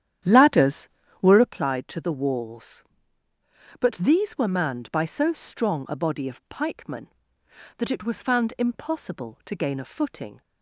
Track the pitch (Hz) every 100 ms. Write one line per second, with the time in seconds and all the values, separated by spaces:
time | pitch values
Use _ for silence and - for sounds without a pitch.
0 | _ _ 180 240 294 - 135 - - _
1 | _ _ 185 202 240 - 143 131 - 165
2 | 170 139 139 131 113 117 - - _ _
3 | _ _ _ _ _ _ - - 247 -
4 | 190 339 403 - 214 180 156 123 120 156
5 | 160 - 311 320 - - 220 156 135 143
6 | 160 143 135 120 _ - 311 - - 123
7 | - _ _ _ _ - - _ 240 262
8 | 214 220 - 247 226 - 240 - - 320
9 | - - 117 110 - 190 143 135 131 -
10 | 302 - 107 95 _ _